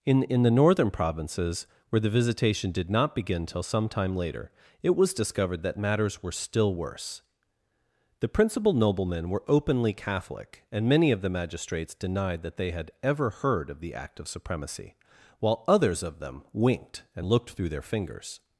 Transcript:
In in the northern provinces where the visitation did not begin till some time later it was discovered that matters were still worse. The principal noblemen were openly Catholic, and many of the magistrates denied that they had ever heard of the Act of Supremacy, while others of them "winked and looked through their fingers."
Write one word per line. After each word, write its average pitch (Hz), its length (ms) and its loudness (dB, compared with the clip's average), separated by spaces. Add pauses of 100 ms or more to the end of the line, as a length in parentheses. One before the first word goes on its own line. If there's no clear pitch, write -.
In 135 200 4
in 123 180 2
the 120 100 6
northern 143 380 6
provinces 82 760 -4 (220)
where 113 100 2
the 107 100 0
visitation 113 640 2
did 85 180 -4
not 120 240 0
begin 87 320 -2
till 90 180 -6
some 110 240 0
time 95 280 -2
later 80 360 -6 (300)
it 175 140 2
was 185 180 4
discovered 92 480 -2
that 92 180 -4
matters 104 440 -2
were 87 100 -6
still 104 420 0
worse. - 520 -8 (960)
The 120 80 -2
principal 214 460 2
noblemen 92 560 2
were 101 180 -2
openly 131 460 4
Catholic, - 760 -8
and 107 180 0
many 151 220 6
of 98 120 2
the 98 80 -2
magistrates 85 680 -6
denied 92 480 -4
that 85 140 -8
they 92 120 -2
had 82 220 -8 (100)
ever 139 300 0
heard 85 400 -2
of 73 80 -12
the 82 160 -10
Act - 240 -12
of 80 80 -12
Supremacy, - 680 -10 (460)
while 110 280 0
others 131 360 2
of 78 160 -10
them 67 240 -10 (100)
"winked - 480 0 (140)
and 87 100 -6
looked 117 280 0
through 87 180 -4
their 73 120 -4
fingers." 82 600 -8 (180)